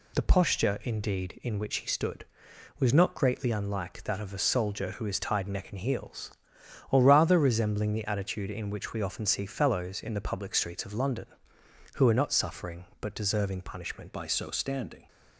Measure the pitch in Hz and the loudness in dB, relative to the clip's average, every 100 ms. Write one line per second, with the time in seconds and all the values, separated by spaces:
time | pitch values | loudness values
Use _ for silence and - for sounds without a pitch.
0 | _ - - 180 170 - 107 104 123 110 | _ 0 6 6 6 0 0 0 -4 -2
1 | 104 95 92 - 123 104 104 - - - | -2 -2 -4 -6 -4 -4 -4 -6 -6 -4
2 | 104 - - _ - - - - 123 143 | -4 -4 -14 _ -20 -20 -20 -2 4 6
3 | 180 - 131 - 120 107 101 101 95 - | 4 2 0 0 -2 -2 -2 -4 -4 -8
4 | - 98 98 98 - 127 107 101 92 92 | -6 -4 -4 -4 0 0 0 -2 -4 -4
5 | 107 95 - 104 95 98 - 95 110 131 | -4 -4 -2 -2 0 -4 -6 -6 -2 -2
6 | - - - - _ - - - - 135 | -4 -14 -16 -18 _ -20 -20 -20 2 6
7 | 127 143 160 180 143 110 107 104 107 107 | 8 8 8 6 6 4 2 2 0 0
8 | 107 101 98 - 98 101 104 101 - 113 | -2 -4 -4 -4 -4 -4 -4 -4 -4 -2
9 | 98 - 104 - 98 - 143 95 90 98 | -2 -2 -4 -2 -4 0 2 2 -2 -6
10 | - 104 - 95 98 - 87 85 98 104 | -4 -4 -4 -4 -4 -4 -4 -8 -6 -2
11 | 139 113 - - - _ - - - - | -2 -2 -8 -18 -20 _ -20 -20 -18 4
12 | 127 113 147 - - - 90 85 90 - | 4 6 2 0 -2 -6 -8 -10 -14 -8
13 | 107 101 101 107 98 92 - 90 87 - | -8 -4 -2 0 0 -2 -6 -8 -8 -10
14 | 87 - 82 - 78 - - 135 107 - | -10 -8 -4 -4 -4 -6 -4 -4 -6 -10
15 | - _ - | -20 _ -20